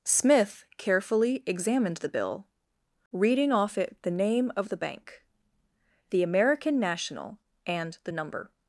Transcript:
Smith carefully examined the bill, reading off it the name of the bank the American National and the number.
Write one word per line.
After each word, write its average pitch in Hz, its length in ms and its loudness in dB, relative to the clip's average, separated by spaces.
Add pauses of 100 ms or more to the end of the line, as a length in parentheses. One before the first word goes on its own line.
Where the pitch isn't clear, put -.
Smith 247 600 4 (120)
carefully 220 680 0
examined 202 520 0
the - 120 -6
bill, 113 380 -4 (640)
reading 254 400 2
off 208 260 2
it - 240 -4
the 180 100 -2
name 226 440 0
of 202 140 -2
the 180 80 -4
bank - 460 -10 (840)
the 185 140 2
American 262 540 2
National 185 640 -4 (260)
and 165 380 -6
the - 80 -6
number. 160 400 -8 (180)